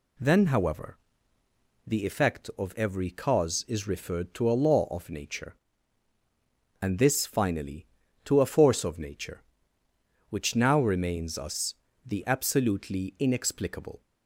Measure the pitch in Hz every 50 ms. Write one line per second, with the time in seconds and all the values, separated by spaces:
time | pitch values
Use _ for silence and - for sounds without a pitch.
0 | _ _ _ _ 123 139 165 202 208 160 131 110 90 80 78 - - - - _
1 | _ _ _ _ _ _ _ _ _ _ _ _ _ _ _ _ _ 120 113 107
2 | 98 98 - - 147 123 - - - - - - 101 90 - - 110 104 92 95
3 | 92 90 - - - 143 131 101 85 85 82 - - - 117 104 101 101 90 -
4 | - - 90 85 92 - _ - 123 117 117 123 143 156 151 113 - - - 87
5 | - - 82 73 73 - - - - - - _ _ _ _ _ _ _ _ _
6 | _ _ _ _ _ _ _ _ _ _ _ _ _ _ _ _ - 95 95 92
7 | 123 143 143 - - - - 113 101 92 82 78 73 71 71 78 - _ _ _
8 | _ _ _ _ _ - 143 143 135 - - 156 156 135 110 - - 90 85 85
9 | 76 71 - - - - 78 - _ _ _ _ _ _ _ _ _ _ _ _
10 | _ _ _ _ _ _ 110 101 - - - 117 120 131 143 151 127 110 95 90
11 | 90 87 87 85 82 80 78 - 69 78 - - - - - _ _ _ _ _
12 | _ 123 104 95 - 120 131 - - - - 143 127 117 98 98 - - 95 92
13 | 95 95 _ _ 143 131 127 120 - - - - 95 - - - 76 - - -
14 | _ _ _ _ _